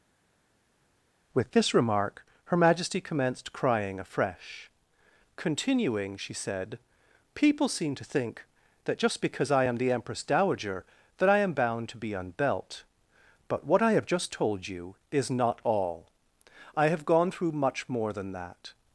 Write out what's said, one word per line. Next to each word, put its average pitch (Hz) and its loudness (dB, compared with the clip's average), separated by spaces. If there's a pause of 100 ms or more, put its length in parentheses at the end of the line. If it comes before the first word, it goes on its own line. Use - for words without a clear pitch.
(1300)
With 120 0
this - 4
remark 107 2 (200)
Her 175 0
Majesty 170 4
commenced 131 -2
crying 104 0
afresh. - -4 (680)
Continuing, 139 0
she - -10
said: 104 -6 (580)
"People 294 2
seem 147 -4
to - -12
think 120 -4 (400)
that 135 -2
just - 0
because 147 -2
I 135 4
am 123 0
the 127 2
Empress 117 -4
Dowager 127 0 (340)
that 185 4
I 202 6
am 196 0
bound 117 -2
to 113 -18
be 107 -6
unbelt, 92 -4 (680)
but - -4
what 185 4
I 226 4
have 147 2
just - -2
told 104 -2
you 90 -10 (180)
is 139 0
not 123 0
all. 92 0 (680)
I 156 2
have 160 -2
gone 170 4
through 185 -2
much 143 -2
more 110 -2
than 98 -8
that. 90 -12 (200)